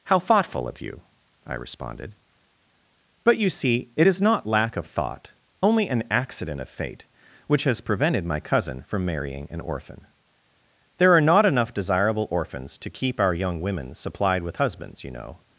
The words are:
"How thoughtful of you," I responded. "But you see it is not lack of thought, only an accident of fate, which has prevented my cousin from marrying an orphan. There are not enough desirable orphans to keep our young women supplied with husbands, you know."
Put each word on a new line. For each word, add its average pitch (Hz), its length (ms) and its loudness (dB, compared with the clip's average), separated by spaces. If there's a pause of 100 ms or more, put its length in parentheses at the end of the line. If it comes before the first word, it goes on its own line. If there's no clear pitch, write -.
"How 190 140 4
thoughtful 185 480 0
of - 140 -12
you," - 200 -12 (440)
I - 80 -8
responded. 60 600 -10 (1080)
"But 233 140 6
you 208 140 2
see - 440 0
it 165 120 6
is 190 160 4
not 208 240 2
lack 107 320 0
of 82 80 -4
thought, - 480 -4 (280)
only 220 280 2
an 120 200 0
accident 82 520 -4
of - 80 -10
fate, - 360 -8 (420)
which 147 160 0
has 123 180 0
prevented 113 420 0
my 80 160 -2
cousin 80 460 -2
from 95 200 -2
marrying 71 440 -4
an 82 120 -6
orphan. 69 440 -8 (920)
There 180 180 6
are 160 60 6
not 175 260 6
enough 127 260 2
desirable 101 560 0
orphans 78 480 -4
to - 140 -10
keep 131 280 -4
our 95 140 4
young 87 260 -2
women 80 360 -4
supplied 92 480 -2
with 85 140 -8
husbands, 95 500 -6
you 69 60 -10
know." 60 280 -14 (200)